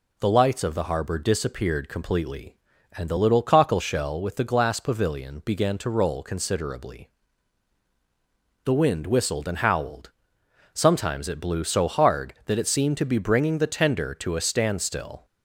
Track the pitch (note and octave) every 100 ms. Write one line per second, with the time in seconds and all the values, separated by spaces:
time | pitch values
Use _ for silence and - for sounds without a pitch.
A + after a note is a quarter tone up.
0 | _ _ G#2 A2+ C3 B2+ F2 D#2 D#2+ D#2+
1 | D#2 E2 F#2 G#2+ - - F#2+ D2+ C#2+ -
2 | - F2+ C#2+ C#2 - _ _ _ _ -
3 | E2 E2+ G#2+ A#2 - D#3 D3 G2 - E2
4 | C#2+ D#2+ G2 - A#2 A#2+ A#2 A2+ - A2+
5 | F#2 C#2+ C2+ D2 - G#2 G2+ G2+ B2 A2+
6 | F#2 C2+ - F#2 - F#2+ D2 B1+ B1+ C2
7 | - _ _ _ _ _ _ _ _ _
8 | _ _ _ _ _ _ - C3 D#3 E2+
9 | D2+ B2 - E2+ - F2 A#2 E2+ C#2 -
10 | - _ _ _ _ _ _ - D#3 F3
11 | F2+ C#2+ D#2+ D#2 F2 E2 D#2+ G#2 E2+ -
12 | D3 D2+ C2 - - G#2+ A2 - C#3+ D3
13 | C#3 A#2+ G2 A2+ D3+ D#3 D#3 - D#3 B2
14 | C2+ - - E2 - - A2 G2 - -
15 | - - _ _